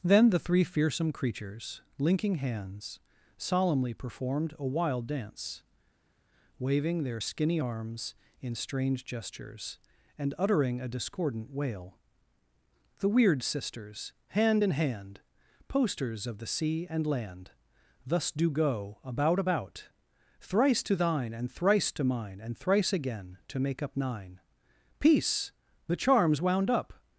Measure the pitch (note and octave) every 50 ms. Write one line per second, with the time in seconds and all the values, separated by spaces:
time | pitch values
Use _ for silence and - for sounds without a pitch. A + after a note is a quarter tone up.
0 | - E3+ G3 G#3 A#3+ A#3 F#3 E3 - - F3 F3+ F3 - - D3+ D3+ D#3 - -
1 | E3 D#3+ C#3+ - - B2 A2 - G#2+ G2 G2+ A2+ - - - - _ _ _ -
2 | C3+ D#3+ F#3+ F3+ - G#3 F#3+ C#3+ C3+ B2+ A#2 G#2+ F#2+ F#2+ G2 G#2 - - - -
3 | _ _ _ _ _ _ _ _ - - F3+ F#3 F#3+ F3+ D#3 C3+ B2+ B2 A2+ -
4 | - A#2+ - - C3 B2 C3+ D3 D#3+ D#3 - - C#3+ C3 C3 E3 F3 D#3 C3 B2
5 | A#2+ A#2+ D3 C#3 G#2+ G#2 - - - - - - _ _ _ _ _ _ _ _
6 | _ _ _ _ _ _ _ _ _ _ _ _ B2+ C3+ C#3 C#3+ C#3+ E3 F3 E3+
7 | D3 B2+ A#2 A2+ - - - - D3+ D#3 F3 D#3+ C3+ B2 A2+ A2+ A2+ A2 A2+ A#2
8 | - - - _ _ _ _ _ - B2 A#2 - - - - C3+ C3 C3+ C3+ B2
9 | - - B2+ A#2 A2 - - - A#2 G#2+ G#2+ G#2+ - - - _ _ _ _ _
10 | _ _ _ - C#3 C#3 - - F#3 G#3 G#3+ D#3 C3+ B2 B2 B2 B2+ B2 A2+ B2
11 | - - - - F3 D3 A2+ A2+ A2+ B2 C#3 C#3 D3 C3 G#2+ F#2 F2+ F#2 - _
12 | _ _ _ _ _ _ _ _ _ _ _ _ _ _ _ _ _ _ _ _
13 | - G3+ G#3 B3 A#3+ G3+ D#3 C3 - - - C#3 - - - A#2+ G#2+ G#2+ A2 -
14 | - - _ _ _ _ - G3 A3 A3 A3 G#3+ G#3 G3 D3 C3+ E3 C#3 A#2 G2+
15 | G2 G2 G2 - _ _ _ _ _ _ _ _ _ _ - C#4 C4+ - - -
16 | C#3+ A#2+ A2+ G#2+ F#2+ B2 A2 G2+ A2+ - - - D#3+ D#3 D#3+ D#3+ F3 E3+ D#3+ D#3+
17 | D#3 D3+ D3 B2 A2 G2 F2+ F#2 F#2 - _ _ _ _ _ _ _ _ _ _
18 | - A#2+ D#3+ E3+ - - - D3 E3+ E3 C#3+ D3+ D#3+ D3 B2 G#2+ G2+ G2+ G#2 _
19 | - C3+ A#2 B2 C#3+ D#3 F3 F#3 F3+ F#3 F3 C3 G2 - _ - - - _ _
20 | _ _ _ _ _ _ _ _ - - F3 G#3 C4+ C#4+ A#3+ - - - G3+ D#3
21 | F3 E3+ D#3+ C#3+ B2 A2 A2+ A2+ A#2+ B2 - - F3 F#3+ G#3 G3+ - - - -
22 | D#3 B2+ B2+ A#2+ A2 G2 F#2+ G2 A2 A#2 A#2 - - F#3 G3 G#3 F#3+ - - F3
23 | C3 B2+ A2+ G#2 F#2 F2+ F#2 - _ - - C3+ C3 C#3 C3 - D3 B2+ _ C#3+
24 | C3+ C3 A#2+ G#2 F#2+ F2+ F#2 - _ _ _ _ _ _ _ _ _ _ _ _
25 | - D#4 D#4+ G#3 - - - - - - _ _ _ _ _ _ _ - E3+ -
26 | - B3+ C4+ A#3 F3+ D#3 D3+ C3 E3+ F3+ F#3 F#3+ G3 G3+ B3+ F3 - _ - -
27 | _ _ _